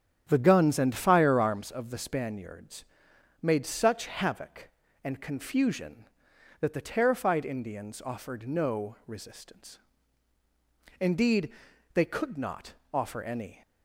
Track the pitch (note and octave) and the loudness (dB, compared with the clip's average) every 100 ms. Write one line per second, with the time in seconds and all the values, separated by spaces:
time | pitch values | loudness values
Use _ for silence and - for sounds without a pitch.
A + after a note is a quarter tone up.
0 | _ _ _ C#3+ C#3 F#3+ D#3 D3 C3 A#2+ | _ _ _ 4 8 8 6 4 0 2
1 | F#3+ F3+ D3+ B2+ A2 G#2 G2+ B2+ A#2 A#2+ | 4 6 6 6 4 0 -8 -10 -10 -12
2 | - C#3 A#2 G#2 F2 E2+ - - _ _ | -6 -4 -4 -6 -12 -16 -18 -20 _ _
3 | _ _ _ _ E3 D#3 - - A3+ A3+ | _ _ _ _ 2 2 0 2 2 2
4 | - - F#3+ - - - - _ _ _ | -8 -2 -2 -2 -12 -18 -20 _ _ _
5 | C#3 C3+ - C3+ - C4 C4 - D2+ A2+ | -8 -8 -6 -8 -2 0 0 0 -10 -16
6 | - _ _ _ - _ D3 - - - | -20 _ _ _ -20 _ -4 -4 -4 2
7 | B3 A#3+ G3 E3 C#3 C3 A2+ G#2 G#2 - | 2 2 0 0 -2 -6 -6 -8 -10 -10
8 | B2+ B2 - A#2+ A#2 D#3+ D3 A2 G#2 A2+ | -10 -10 -10 -10 -4 -2 -2 -2 -6 -12
9 | - G#2 - - - - - - _ _ | -14 -14 -14 -20 -20 -20 -20 -20 _ _
10 | _ _ _ _ _ _ _ _ - _ | _ _ _ _ _ _ _ _ -20 _
11 | F#3 F3 A#3+ A3 D3+ - - _ _ - | -2 2 4 2 0 -12 -20 _ _ 0
12 | E3 - D4 D3+ A2+ - - - _ C#3+ | 0 -2 -6 -4 -8 -8 -16 -20 _ -4
13 | A#2+ A#2 A2 A#2+ F#2+ - _ _ | -4 -6 -8 -8 -10 -16 _ _